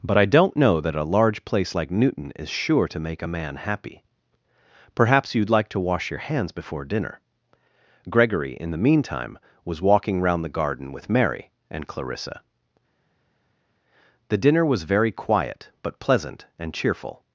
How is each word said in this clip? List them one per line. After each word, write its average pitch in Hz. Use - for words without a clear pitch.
But -
I 101
don't 147
know 104
that 78
a 76
large 101
place 98
like 80
Newton 98
is 78
sure 123
to 85
make 80
a 85
man 80
happy. -
Perhaps 123
you'd 107
like 107
to 101
wash 90
your 69
hands 120
before 78
dinner." 95
Gregory, 92
in 85
the 78
meantime, 85
was 82
walking 98
round 87
the 76
garden 69
with -
Mary 104
and 76
Clarissa. -
The 107
dinner 151
was 110
very 101
quiet, 85
but -
pleasant 82
and 85
cheerful. -